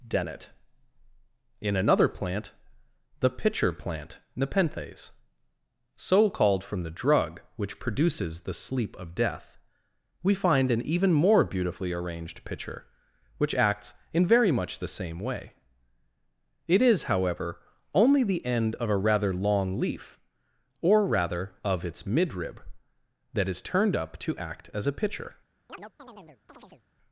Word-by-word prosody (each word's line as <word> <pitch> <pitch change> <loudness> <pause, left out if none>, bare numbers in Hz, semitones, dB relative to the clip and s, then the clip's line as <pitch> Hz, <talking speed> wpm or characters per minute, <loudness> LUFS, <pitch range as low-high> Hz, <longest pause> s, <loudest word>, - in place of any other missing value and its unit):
Dennett. - - -3 1.1
In 100 -1 -1
another 95 - +5
plant, 100 +4 -5 0.7
the - - +4
Pitcher - - 0
Plant - - -8 0.2
(Nepenthes, 145 +6 -2 0.8
so 205 +2 +4
called 100 - +2
from 100 -2 -5
the 85 - -6
drug 80 - +1
which - - -6
produces 85 - 0
the - - -6
sleep 125 -5 -1
of 85 -3 -12
death), - - -3 0.6
we 195 +3 +4
find 155 -10 +3
an 115 -1 +2
even 175 +6 +2
more 185 +8 +6
beautifully 90 -1 -3
arranged 85 -1 -7
pitcher - - -9 0.5
which - - 0
acts 105 0 +1 0.2
in 175 +3 +3
very 230 0 +6
much 95 -10 -2
the - - -5
same 85 -2 -3
way. 125 +6 -6 1.1
It 185 +6 +5
is, 230 - +6
however, 95 -2 -1 0.3
only 255 - +6
the 195 -6 -1
end 115 -3 0
of 120 -2 -3
a 105 - +3
rather 105 -1 +2
long 95 0 0
leaf, - - -5 0.6
or 210 +4 +5
rather 90 - -1
of 95 -3 -1
its 85 -1 -4
midrib, 115 - -1 0.7
that 95 -1 0
is 95 -1 -2
turned 195 +2 +1
up 80 0 -4
to - - -3
act 85 +1 -9
as 105 +4 -3
a - - +3
pitcher. 210 +8 -5
105 Hz, 135 wpm, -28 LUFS, -, 1.1 s, more